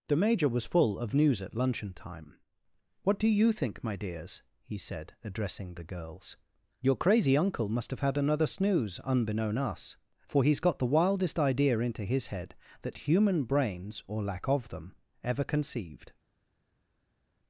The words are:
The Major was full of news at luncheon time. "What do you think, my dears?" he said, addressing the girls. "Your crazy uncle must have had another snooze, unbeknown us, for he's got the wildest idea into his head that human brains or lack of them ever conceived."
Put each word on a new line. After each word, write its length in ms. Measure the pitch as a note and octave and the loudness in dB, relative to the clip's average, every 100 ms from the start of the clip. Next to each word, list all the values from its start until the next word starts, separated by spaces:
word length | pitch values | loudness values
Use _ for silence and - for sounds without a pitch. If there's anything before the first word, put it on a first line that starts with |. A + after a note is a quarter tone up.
| - | 0
The 80 | |
Major 340 | D3 G#3+ A3 D3 | 2 4 2 2
was 160 | A#2+ | 0
full 340 | - F3 B2 F2+ | 2 2 2 0
of 140 | A2+ | 0
news 280 | C#3 D3+ A2 | 4 4 2
at 140 | F#2+ | -2
luncheon 380 | A2 B2+ A#2+ G2+ | -2 -2 -2 -6
time. 460 | F2+ F2+ E2+ D2 - _ _ _ _ _ _ | -8 -12 -12 -14 -20 _ _ _ _ _ _
"What 160 | - G3+ | -2 2
do 80 | A3 | 2
you 240 | G#3 A3+ | 4 4
think, 320 | G#3+ B2 - | 2 -4 -4
my 120 | A#2 | -6
dears?" 460 | G2 G2 E2 E2 - _ _ | -4 -6 -6 -8 -12 _ _
he 160 | _ G#2 | _ -6
said, 380 | - E2+ D#2 - | -4 -6 -8 -12
addressing 520 | G#2+ F#2 G2+ - F2+ | -8 -4 -4 -4 -6
the 80 | F2 | -10
girls. 540 | E2 F2+ D#2+ E2 - - _ _ _ _ | -10 -8 -8 -10 -12 -14 _ _ _ _
"Your 140 | C3 | 0
crazy 420 | C3 F3 A3+ C#3+ C3+ | 2 4 4 6 4
uncle 320 | F#3+ - G#2 | 2 0 0
must 220 | A#2 - | 0 -2
have 80 | C3 | -2
had 180 | C#3 C3+ | 0 0
another 300 | C#3 D3+ D#3 | 0 2 0
snooze, 520 | - G3 F#3 G#2+ - | 2 2 2 0 -6
unbeknown 560 | - B2+ A2 G#2+ A2 A2+ | 0 2 2 0 0 0
us, 400 | C3 F2 - - _ _ - | -2 -4 -10 -14 _ _ -2
for 160 | C#3+ | 2
he's 160 | C3 C#3+ | 4 4
got 200 | F3+ - | 2 0
the 140 | B2 | 2
wildest 440 | D3+ F3+ G3 F#3 - | 4 2 2 0 2
idea 420 | C#3+ B2+ C#3+ A2+ | 0 4 2 2
into 260 | A#2+ A2+ | 0 -4
his 220 | G2 C3 - | -2 -2 -2
head 280 | F#2+ E2+ - - - | -6 -8 -14 -20 -10
that 280 | B2+ - - | -10 -6 0
human 340 | F3+ G#3 F3 | 4 4 2
brains 580 | A#2 C#3 B2 F2 G2 - - | 0 0 0 -4 -10 -12 -6
or 160 | A2 | -4
lack 260 | G2+ F2+ - | -2 -4 0
of 200 | C#3 - | -2 -2
them 260 | E2 F2 - _ _ | -10 -12 -18 _ _
ever 200 | A#2+ A#2+ | -4 -2
conceived." 680 | C#3+ D3+ C#3+ B2 F2 D2 - _ _ _ _ _ _ _ _ _ _ _ _ _ | 0 -2 -2 -4 -8 -12 -18 _ _ _ _ _ _ _ _ _ _ _ _ _